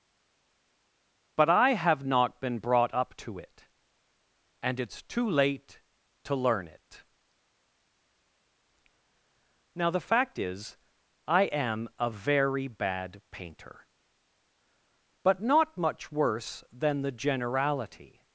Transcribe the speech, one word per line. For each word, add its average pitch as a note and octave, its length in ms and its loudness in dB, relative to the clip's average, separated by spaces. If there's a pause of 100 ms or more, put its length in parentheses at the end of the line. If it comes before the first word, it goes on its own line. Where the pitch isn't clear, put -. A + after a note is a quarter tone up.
(1300)
But D3+ 140 6
I A3 220 4
have D#3+ 340 2
not B2+ 360 2
been B2 180 -2
brought A#2+ 340 2
up B2+ 260 -4
to G2 200 -10
it, - 300 -18 (920)
and B2 180 -2
it's A#2+ 220 -8
too A#3 280 -4
late C#3 520 -2 (440)
to C#3+ 100 -2
learn A#2 340 0
it. - 360 -20 (2750)
Now, E3+ 140 0
the E3+ 120 0
fact A#3+ 380 0
is, G2 380 -6 (500)
I F#3 180 4
am A#2 440 -2 (100)
a A#2+ 120 -2
very C3+ 580 0
bad F#2+ 540 -6 (100)
painter, - 560 -16 (1400)
but F#3+ 180 2
not C#4+ 380 2
much - 320 -2
worse B2 640 -2
than C#3+ 300 -2
the C#3 100 -2
generality. C3 1120 -2 (120)